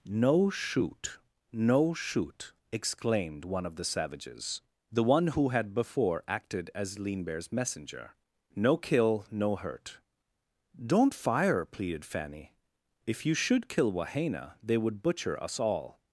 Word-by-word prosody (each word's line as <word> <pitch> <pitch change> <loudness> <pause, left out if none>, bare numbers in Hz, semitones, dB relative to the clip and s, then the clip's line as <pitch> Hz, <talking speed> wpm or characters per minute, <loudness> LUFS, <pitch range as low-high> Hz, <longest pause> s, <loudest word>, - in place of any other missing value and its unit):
"No 135 - +5
shoot! - - -2 0.3
no 125 +8 +4
shoot!" - - -4 0.2
exclaimed 90 -10 -1
one 90 0 -4
of 85 -2 -7
the - - -7
savages - - -4 0.3
the 115 0 +3
one 145 +8 +5
who 145 -2 +2
had 115 -5 -1
before 120 -3 +1
acted - - -4
as 100 0 -5
Lean 100 -2 -4
Bear's 80 +3 -7
messenger. 120 - -4 0.4
"No 120 +10 +5
kill, 110 - +3
no 105 -1 0
hurt." 95 - -10 0.8
"Don't 235 - +5
fire," 185 +1 +2
pleaded 85 -7 -6
Fanny. 75 +1 -8 0.5
"If 115 +4 -4
you 160 +1 +3
should 250 +8 +3
kill 105 - +2
Wahena, 140 - -3
they 115 +1 +2
would 110 -2 -1
butcher 170 0 -1
us - - -4
all." - - -2
115 Hz, 140 wpm, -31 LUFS, 95-145 Hz, 0.8 s, No